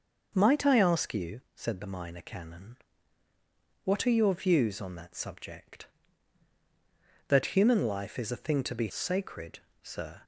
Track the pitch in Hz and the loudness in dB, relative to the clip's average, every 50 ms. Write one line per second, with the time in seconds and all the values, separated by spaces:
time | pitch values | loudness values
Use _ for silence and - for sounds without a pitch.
0 | _ _ _ _ _ _ - 185 196 233 294 294 - 285 269 233 196 180 170 160 | _ _ _ _ _ _ 2 4 6 6 6 4 4 4 6 6 6 6 4 2
1 | - - - 104 87 82 101 123 _ _ _ - - - 104 90 101 98 95 92 | 0 -4 -4 -4 -4 -4 -8 -12 _ _ _ -6 -4 -4 -4 -4 -6 -6 -6 -6
2 | 87 85 85 87 - - - 92 82 82 82 85 92 107 123 _ _ _ _ _ | -6 -8 -8 -10 -12 -10 -10 -10 -10 -10 -12 -14 -14 -16 -18 _ _ _ _ _
3 | _ _ _ _ _ _ _ _ _ _ _ _ _ _ _ _ _ 190 196 - | _ _ _ _ _ _ _ _ _ _ _ _ _ _ _ _ _ -2 -2 0
4 | - 247 233 226 220 196 180 - - 185 175 151 120 107 95 - 107 92 90 85 | 2 2 2 4 4 2 2 2 4 4 6 6 4 2 0 -4 -6 -6 -6 -8
5 | 85 - - - - 98 87 - - - 85 85 _ _ - - - _ _ _ | -10 -12 -10 -10 -8 -8 -10 -10 -12 -12 -12 -14 _ _ -20 -20 -20 _ _ _
6 | _ _ _ _ _ _ _ _ _ _ _ _ _ _ _ _ _ _ _ _ | _ _ _ _ _ _ _ _ _ _ _ _ _ _ _ _ _ _ _ _
7 | _ _ _ _ _ _ 143 131 - - - 190 202 240 247 202 135 110 101 98 | _ _ _ _ _ _ 2 2 2 2 2 2 4 4 4 4 2 0 0 -2
8 | 101 92 - - 113 104 120 - - - 151 139 123 - 123 113 117 101 - - | -4 -6 -6 -6 -4 -4 -6 -6 -2 -2 -2 -2 -2 -4 -4 -2 -4 -4 -4 -6
9 | - - 180 196 190 - - - 82 85 - - _ _ _ _ _ - - - | -4 -2 -2 -2 -4 -6 -12 -12 -12 -12 -14 -20 _ _ _ _ _ -12 -8 -8
10 | 82 78 82 95 - | -8 -8 -10 -16 -18